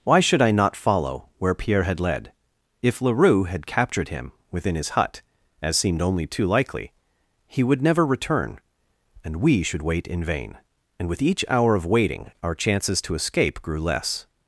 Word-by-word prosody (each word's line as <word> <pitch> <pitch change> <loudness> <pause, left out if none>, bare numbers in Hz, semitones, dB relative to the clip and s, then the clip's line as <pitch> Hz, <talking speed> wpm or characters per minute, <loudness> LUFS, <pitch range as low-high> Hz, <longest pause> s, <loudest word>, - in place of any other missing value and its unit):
Why 160 +7 +7
should 175 -6 +5
I 115 - +6
not 100 -1 +3
follow 90 - -1
where 95 0 +1
Pierre 100 -2 0
had 95 -1 -2
led? 90 -1 -3 0.5
If 125 0 0
Leroux 115 -6 +5
had 90 -4 -7
captured - - -1
him - - -9 0.2
within 90 0 -3
his 75 -2 -3
hut, - - -1 0.4
as 80 +1 +1
seemed 90 -5 +1
only 90 -2 0
too - - -2
likely, - - -1 0.5
he 130 - 0
would 140 +1 +2
never 165 0 +4
return, 130 -3 -2 0.6
and 80 0 -7
we - - +3
should - - -3
wait 85 +2 -2
in 85 -1 -5
vain. 80 -3 -5 0.4
And 90 - -4
with 85 - -5
each 180 +7 +2
hour 120 -3 +4
of 90 -4 -2
waiting 110 +2 0
our 85 -1 -3
chances 100 +3 +1
to - - -5
escape - - 0
grew 80 -1 -6
less. 85 +1 -2
95 Hz, 180 wpm, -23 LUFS, 85-120 Hz, 0.6 s, Why